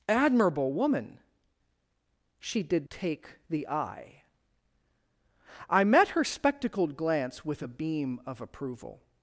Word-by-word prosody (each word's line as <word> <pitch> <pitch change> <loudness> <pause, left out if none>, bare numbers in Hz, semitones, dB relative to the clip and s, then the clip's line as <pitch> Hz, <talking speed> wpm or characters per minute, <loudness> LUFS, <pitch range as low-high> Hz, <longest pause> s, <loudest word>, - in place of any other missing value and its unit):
Admirable 210 - +4
woman! 280 - -1 1.2
She 225 -4 -3
did 165 -5 -1
"take 165 -6 -7
the 155 -3 -3
eye". 150 +2 -6 1.5
I 195 +1 +6
met 340 - +8
her 325 -3 +1
spectacled 240 - 0
glance 160 -6 -2
with 150 -2 -5
a - - -7
beam 140 -1 -4
of 130 -2 -10
approval. 125 +1 -11
160 Hz, 110 wpm, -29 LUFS, 140-230 Hz, 1.5 s, met